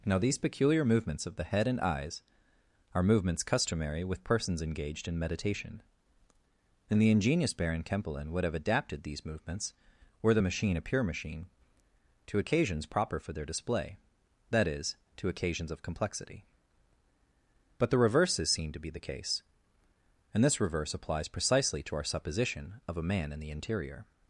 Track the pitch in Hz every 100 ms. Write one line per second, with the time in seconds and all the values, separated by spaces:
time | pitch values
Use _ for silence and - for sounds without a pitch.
0 | 101 95 120 - 160 - 139 160 131 113
1 | 98 73 90 - - 98 117 127 90 71
2 | 73 - _ _ _ _ _ _ _ 90
3 | 92 110 90 82 - 127 - 82 76 76
4 | 92 90 - 117 - 82 80 78 73 80
5 | - 82 82 82 104 101 - 107 _ _
6 | _ _ _ _ _ _ _ _ _ 107
7 | 110 107 101 170 147 - 82 82 - 98
8 | 82 71 73 87 87 78 78 123 - 76
9 | 76 71 80 78 - 85 - _ _ _
10 | - _ 110 110 92 - 104 85 - 131
11 | 101 76 76 78 90 _ _ _ _ _
12 | _ _ - - - 156 151 78 76 104
13 | 110 76 - 78 73 80 - 113 80 98
14 | _ _ _ _ _ 113 90 71 71 -
15 | _ - 95 - 90 82 78 78 - 85
16 | 107 - - 107 _ _ _ _ _ _
17 | _ _ _ _ _ _ _ _ 123 127
18 | 117 131 180 - 80 - 78 78 80 78
19 | - 67 - - _ _ _ _ _ _
20 | _ _ _ 104 139 - 95 78 76 -
21 | - 78 76 87 - 131 - - - 76
22 | - 82 - 82 123 - 71 104 - 85
23 | 80 101 76 73 76 76 - 110 69 69
24 | - _